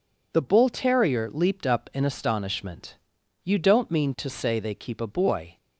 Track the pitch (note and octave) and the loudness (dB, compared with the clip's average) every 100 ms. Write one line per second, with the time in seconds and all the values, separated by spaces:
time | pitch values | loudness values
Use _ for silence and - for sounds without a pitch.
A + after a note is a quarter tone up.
0 | _ _ _ E3 C#3 G#3 B3 - B3+ B3+ | _ _ _ -2 4 4 4 0 0 2
1 | F#3 A#2+ A2+ D3 F3+ G3 C3 A#2+ - C3+ | 2 0 -2 0 0 0 0 0 -2 -2
2 | C#3 - B2 A2 G2 - G2 E2+ - - | -2 -2 -2 -2 -4 -6 -8 -12 -18 -20
3 | _ _ _ _ F3 G3 F#3+ A3+ A3+ D#3+ | _ _ _ _ -2 2 4 4 2 0
4 | C#3+ C3 C3+ - B2 A2+ G#2 G#2 - A2+ | 0 -2 -8 -4 -2 -2 -4 -8 -8 -6
5 | A2+ F3+ F#3+ F#2+ E2+ _ _ | -6 -2 0 -2 -6 _ _